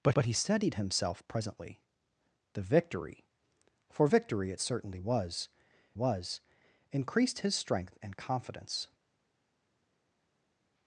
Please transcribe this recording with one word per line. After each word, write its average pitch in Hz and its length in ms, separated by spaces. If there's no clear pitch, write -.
But 131 120
but 120 120
he 113 80
steadied 202 420
himself 95 520
presently. 104 540
The 104 80
victory, 98 640
for - 180
victory 123 460
it 90 80
certainly 101 400
was 95 500
was, 104 480
increased 143 500
his 202 140
strength 92 480
and 101 140
confidence. - 720